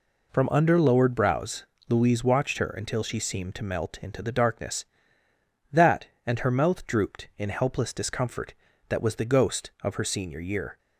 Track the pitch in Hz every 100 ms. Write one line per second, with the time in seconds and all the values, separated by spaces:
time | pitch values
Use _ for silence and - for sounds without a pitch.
0 | _ _ _ - 135 143 160 175 143 123
1 | 127 120 101 67 - - - _ - 117
2 | 123 120 123 127 139 - 104 - 104 113
3 | 110 110 - 101 90 - 104 90 80 -
4 | 101 - 107 123 120 - 65 - - _
5 | _ _ _ _ _ _ _ 147 170 -
6 | - _ - 120 127 127 160 185 - 113
7 | 95 - - - 104 - 131 - 117 -
8 | - - 123 - - - _ _ _ -
9 | 113 - 117 135 - - - _ - -
10 | 107 107 92 73 87 101 69 - _